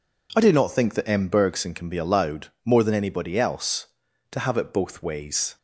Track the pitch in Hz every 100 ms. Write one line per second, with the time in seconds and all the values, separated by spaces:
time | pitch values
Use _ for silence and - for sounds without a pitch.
0 | _ _ _ 226 220 151 98 - 117 -
1 | - 104 95 104 95 - 90 82 87 87
2 | 82 98 80 76 - _ 117 120 107 107
3 | 101 87 85 98 113 67 - - - _
4 | _ _ _ - 123 117 - 98 90 -
5 | 85 76 73 - - -